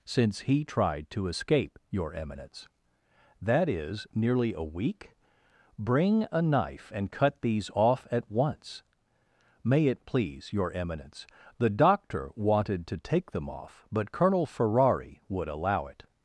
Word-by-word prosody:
"Since 110 -6 +1
he 140 +3 +2
tried 80 - -1
to 95 -3 -3
escape, 85 - 0
Your - - -4
Eminence." 70 -3 -11 0.7
"That - - +3
is, 90 +8 -5
nearly 115 0 +2
a - - -6
week? 80 +2 -6 0.6
Bring 175 - +3
a 165 - +1
knife 145 -7 0
and 100 -3 -4
cut 140 0 +1
these 110 -5 -1
off 120 +5 +4
at 120 0 -1
once." 130 +8 -2 0.8
"May 140 +5 +4
it 125 - -1
please 100 - -3
Your 95 -4 0
Eminence, 80 -6 -8 0.3
the 115 -1 +3
doctor 195 - +3
wanted 105 -5 +1
to - - -6
take - - -2
them - - -5
off, - - -14
but 110 0 -2
Colonel 180 -1 +4
Ferrari 120 - +2
would - - -4
allow 70 - -1
it." 65 - -20
110 Hz, 145 wpm, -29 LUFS, 90-135 Hz, 0.8 s, off